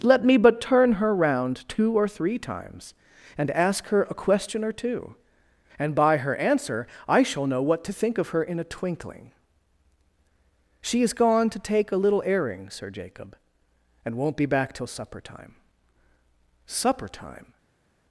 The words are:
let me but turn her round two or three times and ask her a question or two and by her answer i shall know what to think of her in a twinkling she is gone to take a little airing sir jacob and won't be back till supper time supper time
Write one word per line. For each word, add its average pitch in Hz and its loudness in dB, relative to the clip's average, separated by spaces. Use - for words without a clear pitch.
let 240 6
me 262 8
but 233 8
turn 247 4
her 208 0
round 131 0
two 220 0
or 208 2
three 202 -4
times 95 -12
and 143 -2
ask 185 0
her 202 2
a - -6
question 208 0
or 220 -4
two - -8
and 151 -2
by 156 4
her 131 -2
answer 151 -2
i 202 4
shall 143 0
know 131 0
what 165 0
to 202 -8
think 220 -2
of 175 -2
her 165 0
in 170 -4
a 165 -6
twinkling - -10
she 240 -2
is 233 2
gone 226 2
to 208 -10
take 208 -2
a 190 -2
little 202 2
airing 113 -4
sir 101 -12
jacob 95 -14
and 117 -6
won't 147 -2
be 143 2
back 135 0
till 123 -10
supper - -14
time - -20
supper - -4
time - -18